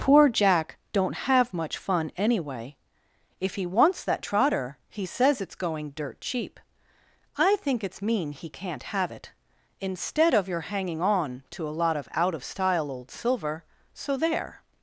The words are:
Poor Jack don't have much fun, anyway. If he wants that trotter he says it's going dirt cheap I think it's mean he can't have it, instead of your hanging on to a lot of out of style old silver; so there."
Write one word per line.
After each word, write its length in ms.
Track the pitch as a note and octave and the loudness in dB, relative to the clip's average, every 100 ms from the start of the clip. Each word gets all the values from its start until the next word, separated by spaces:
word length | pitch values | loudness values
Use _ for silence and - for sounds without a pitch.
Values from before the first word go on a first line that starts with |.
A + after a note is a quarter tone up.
Poor 280 | - D4 D4 | 8 8 8
Jack 500 | A3 G3+ F3 D#3+ - _ | 4 4 4 0 -12 _
don't 200 | G3+ F#3+ E3+ - | 0 0 -2 2
have 240 | C4 B3 | 4 4
much 240 | F3 D#3+ - | 0 -4 -6
fun, 340 | - F3+ D#3 - | -2 0 -2 0
anyway. 580 | G#3+ A3+ C#3+ B2+ B2 - _ _ _ _ _ _ | 0 2 -2 -6 -8 -14 _ _ _ _ _ _
If 140 | F#3+ | -4
he 140 | - F3+ | -2 -2
wants 360 | F#3+ D#4+ F4+ | 4 4 4
that 200 | - E3 | -2 -2
trotter 560 | - G3+ C#4 F3+ B2+ C#3 _ | 0 2 2 0 -4 -10 _
he 160 | - | -8
says 340 | F#3 - C4+ C4+ | -8 2 2 2
it's 140 | F#3+ | -4
going 380 | - F3 D#3 D3+ | -4 -4 -4 -6
dirt 280 | C#3 C#3+ - | -6 -8 -6
cheap 400 | - B3 F#3+ - _ _ _ _ _ _ _ - | -6 -4 -6 -10 _ _ _ _ _ _ _ 0
I 200 | F4 G#4 | 2 2
think 260 | C#4+ B3 | 0 -2
it's 180 | F#3+ - | -4 -4
mean 300 | G#3 A3+ D3+ | -2 0 -2
he 180 | D3 D#3+ | -6 -12
can't 480 | - F#3+ C3+ - G3+ | -10 -8 -8 -6 -4
have 160 | F3+ | -4
it, 220 | A2 - _ _ _ _ _ | -6 -16 _ _ _ _ _
instead 520 | F#3+ F#3 - - E4 | -6 -6 -4 2 4
of 140 | B3 F#3 | 4 2
your 240 | E3+ D#3 | -4 -2
hanging 300 | G3+ F#3 D#3+ | -4 -2 0
on 420 | F#3 G3 C#3+ B2 _ | 2 2 0 -6 _
to 160 | - D#3 | -6 -4
a 80 | |
lot 220 | D#3 E3+ D3+ | 0 0 0
of 100 | C3+ | -4
out 200 | - F3+ | 0 0
of 120 | E3 | 0
style 440 | - - F#3+ F3 D3 | -8 -2 0 2 -2
old 220 | B2+ B2 | -6 -10
silver; 540 | - A#3+ B3 D3+ D#3 _ _ _ | -4 -2 0 -2 -6 _ _ _
so 220 | - - | -10 -4
there." 480 | C4+ D#4+ D#4 C2+ - _ _ | 0 0 0 -4 -14 _ _